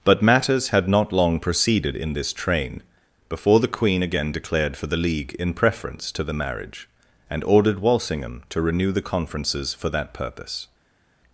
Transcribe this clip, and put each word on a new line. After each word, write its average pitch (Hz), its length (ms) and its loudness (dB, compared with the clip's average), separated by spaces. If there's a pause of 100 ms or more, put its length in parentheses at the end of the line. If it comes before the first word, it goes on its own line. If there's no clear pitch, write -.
But 98 200 4
matters 127 460 2
had 95 180 2
not 104 260 2
long 85 260 2
proceeded 85 580 0
in 80 180 -6
this 71 200 -6
train, 73 500 -4 (460)
before 104 300 4
the 117 160 0
queen 95 260 0
again 80 300 -2
declared 76 460 -2
for - 100 -8
the 80 100 -4
league 80 440 -4
in 87 120 8
preference - 600 0
to 82 100 -4
the 76 100 -4
marriage, 62 560 -6 (400)
and 78 140 -4
ordered 104 380 6
Walsingham 76 720 -2
to 82 100 -2
renew 87 320 0
the 95 100 -2
conferences 73 720 -4
for - 140 -6
that 73 260 -6
purpose. - 540 -12 (640)